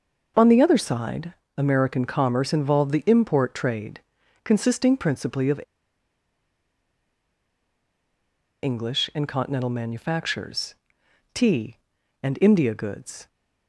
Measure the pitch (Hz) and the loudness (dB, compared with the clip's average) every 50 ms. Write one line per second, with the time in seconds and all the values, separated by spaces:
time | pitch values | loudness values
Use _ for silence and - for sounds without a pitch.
0 | _ _ _ _ _ _ _ 220 226 233 233 233 285 339 320 208 - - 127 120 | _ _ _ _ _ _ _ 6 6 8 8 6 6 6 4 2 2 -2 -4 -4
1 | 117 120 127 139 160 170 - _ _ _ _ - 139 139 139 135 131 131 - 131 | -4 -6 -8 -8 -10 -12 -16 _ _ _ _ -2 0 2 2 2 2 0 0 -4
2 | 123 - - 147 139 123 120 123 135 - - 151 139 135 147 143 147 139 143 156 | -4 -2 -2 0 0 0 0 -2 -2 0 -2 -2 0 2 2 2 2 0 -2 -2
3 | - 208 226 233 220 - 165 139 127 - _ - - 127 117 107 107 110 - - | 2 4 4 4 2 2 0 0 0 0 _ -4 -4 -4 -4 -4 -8 -12 -16 -18
4 | _ _ _ _ _ _ _ _ _ - 220 202 - 247 247 - - 254 262 262 | _ _ _ _ _ _ _ _ _ 0 0 2 2 -2 -2 2 2 0 0 2
5 | - 170 135 - - 127 - 135 131 135 147 139 - _ _ _ _ _ _ _ | 0 -4 -4 -2 -6 -6 -4 -2 -2 -2 -2 -4 -8 _ _ _ _ _ _ _
6 | _ _ _ _ _ _ _ _ _ _ _ _ _ _ _ _ _ _ _ _ | _ _ _ _ _ _ _ _ _ _ _ _ _ _ _ _ _ _ _ _
7 | _ _ _ _ _ _ _ _ _ _ _ _ _ _ _ _ _ _ _ _ | _ _ _ _ _ _ _ _ _ _ _ _ _ _ _ _ _ _ _ _
8 | _ _ _ _ _ _ _ _ _ _ _ _ - 139 123 110 117 113 135 - | _ _ _ _ _ _ _ _ _ _ _ _ -6 -4 -4 -4 -6 -6 -4 -4
9 | - - _ 151 147 - - 135 127 - 139 127 123 123 120 120 117 113 117 117 | -4 -4 _ -6 -6 -4 -2 -4 -4 -2 -4 -4 -4 -4 -4 -6 -6 -8 -8 -8
10 | _ 165 165 165 - - - - - - - - - - - _ _ _ _ _ | _ -6 -6 -4 -4 -6 -6 -6 -8 -10 -10 -10 -10 -10 -14 _ _ _ _ _
11 | _ _ _ _ _ _ _ - 247 226 175 120 107 110 113 _ _ _ _ _ | _ _ _ _ _ _ _ 0 2 2 2 0 -4 -8 -16 _ _ _ _ _
12 | _ _ _ _ - 135 135 - 190 208 214 175 143 113 107 107 - 104 101 - | _ _ _ _ -6 -6 0 4 6 6 6 6 2 0 -2 -4 -8 -8 -8 -10
13 | - - - - - _ _ _ _ _ _ _ _ | -14 -18 -18 -18 -20 _ _ _ _ _ _ _ _